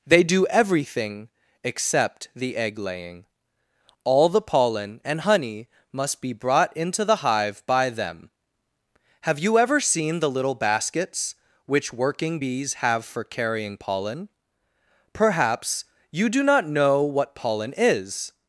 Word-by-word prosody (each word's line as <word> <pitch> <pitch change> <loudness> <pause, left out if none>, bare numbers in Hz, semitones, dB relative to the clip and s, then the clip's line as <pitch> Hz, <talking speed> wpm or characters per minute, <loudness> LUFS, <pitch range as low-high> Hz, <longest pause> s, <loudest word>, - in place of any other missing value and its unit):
"They 170 +1 +8
do 185 +2 +3
everything 135 - 0 0.3
except - - -1
the 125 0 -6
egg 110 -1 -3
laying. 90 -2 -9 0.8
All 135 +6 +5
the 220 +5 +3
pollen 110 - 0
and 150 +2 -3
honey 125 - 0 0.2
must 135 +1 -3
be 130 -1 -5
brought 125 +4 +2
into 180 +6 -2
the 220 0 +4
hive 105 - 0
by 130 0 +3
them. 85 -9 -8 0.9
Have 160 -3 0
you 220 +6 +3
ever 285 +5 +4
seen 165 - +1
the 155 -2 +1
little 135 0 -2
baskets 110 -2 -1 0.3
which 140 -1 0
working 145 +6 -3
bees 135 -1 -4
have 115 -1 0
for 115 0 -8
carrying 110 -4 -4
pollen? 105 - -6 0.8
Perhaps 220 +1 +1 0.3
you 210 +10 +1
do 275 +5 +1
not 280 - +4
know 145 -1 +3
what 140 -1 -1
pollen 110 +4 -4
is. 100 - 0
135 Hz, 135 wpm, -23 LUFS, 110-165 Hz, 0.9 s, They